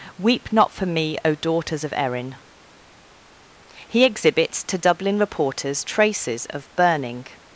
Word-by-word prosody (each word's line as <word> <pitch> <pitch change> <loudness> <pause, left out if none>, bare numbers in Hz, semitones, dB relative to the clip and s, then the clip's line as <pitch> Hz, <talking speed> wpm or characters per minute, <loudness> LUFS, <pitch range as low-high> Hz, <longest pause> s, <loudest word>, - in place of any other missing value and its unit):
Weep 230 +4 0
not 220 -1 +5
for 190 - -4
me, 160 -3 -2
O 155 -1 +3
daughters 165 -1 -3
of 150 - -6
Erin. 130 -1 -4 1.5
(He 235 +2 +4
exhibits 165 -10 +3
to 190 - -4
Dublin 190 +4 +1
reporters 140 -8 -1
traces 210 - 0
of 145 -1 -12
burning. 135 -8 +1
165 Hz, 125 wpm, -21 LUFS, 140-195 Hz, 1.5 s, not